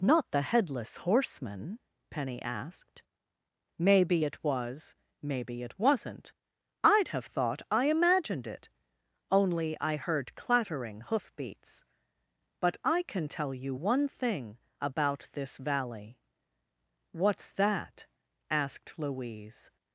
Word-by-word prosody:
"Not 305 +7 +5
the 145 - +3
Headless 140 - 0
Horseman?" 175 - 0 0.3
Penny 135 -5 -5
asked. 125 +8 -7 0.7
"Maybe 180 -3 +5
it 150 0 -2
was, 130 0 -3 0.3
maybe 125 -4 -4
it 120 -1 -9
wasn't. 265 +5 +1 0.5
I'd 420 -3 +8
have - - -4
thought - - -2
I 235 +6 +3
imagined 345 +3 +4
it - - -10 0.6
only 170 -5 +3
I 155 -1 0
heard 150 -5 -3
clattering 150 - 0
hoofbeats. 220 - -6 0.8
But 175 -1 +2
I 345 +2 +3
can 185 - -4
tell 145 -2 -3
you 130 +1 -5
one 210 - +2
thing 170 - -3 0.2
about 145 -1 -1
this 140 -3 -5
valley." 125 -5 -4 0.9
"What's 200 +4 +1
that?" 200 -2 0 0.4
asked 150 0 -2
Louise. 120 -7 -7
150 Hz, 110 wpm, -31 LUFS, 130-205 Hz, 0.9 s, I'd